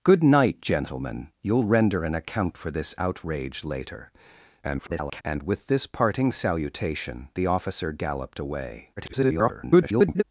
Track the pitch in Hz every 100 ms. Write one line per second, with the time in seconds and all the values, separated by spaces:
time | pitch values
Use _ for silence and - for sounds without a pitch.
0 | - 185 156 143 120 - - 78 73 65
1 | 65 57 - _ 95 120 107 113 110 90
2 | 80 80 - 110 90 - 82 76 76 -
3 | 92 92 82 76 65 - 78 67 64 -
4 | - _ - - _ _ 73 69 - 82
5 | 73 - - 73 71 101 - 135 - -
6 | 117 101 131 - 101 82 73 - 85 76
7 | - 62 69 - 90 90 - - 82 76
8 | 78 69 65 - 71 73 64 57 - -
9 | - - 135 - 120 - - 180 - 110
10 | 185 180 -